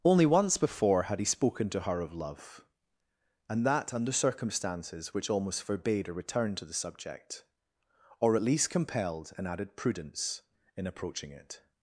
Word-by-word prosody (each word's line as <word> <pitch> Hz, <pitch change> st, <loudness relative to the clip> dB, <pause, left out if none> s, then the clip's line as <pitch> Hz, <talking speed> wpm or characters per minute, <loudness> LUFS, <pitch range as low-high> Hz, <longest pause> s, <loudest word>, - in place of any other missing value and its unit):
Only 175 Hz, -1 st, +9 dB
once 180 Hz, +5 st, +6 dB
before 100 Hz, -11 st, +3 dB
had 100 Hz, +2 st, -4 dB
he 105 Hz, -, -1 dB
spoken 115 Hz, -1 st, +2 dB
to 100 Hz, 0 st, -2 dB
her 90 Hz, 0 st, -2 dB
of 85 Hz, -2 st, -6 dB
love, 75 Hz, -4 st, -11 dB, 0.8 s
and 115 Hz, +2 st, 0 dB
that 140 Hz, -1 st, +2 dB
under 120 Hz, +2 st, -1 dB
circumstances 105 Hz, -, -1 dB
which 100 Hz, 0 st, -2 dB
almost 100 Hz, -3 st, 0 dB
forbade 100 Hz, 0 st, -1 dB
a 85 Hz, -, -7 dB
return 105 Hz, +4 st, -2 dB
to -, -, -6 dB
the -, -, -16 dB
subject, -, -, -6 dB, 0.8 s
or 115 Hz, -1 st, +5 dB
at 110 Hz, -, +4 dB
least 145 Hz, +5 st, +4 dB
compelled 90 Hz, -, -2 dB
an 95 Hz, -, -6 dB
added 95 Hz, +3 st, -6 dB
prudence 85 Hz, -, -3 dB, 0.3 s
in -, -, -5 dB
approaching 75 Hz, -, -7 dB
it. 70 Hz, -1 st, -15 dB
105 Hz, 160 wpm, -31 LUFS, 90-125 Hz, 0.8 s, Only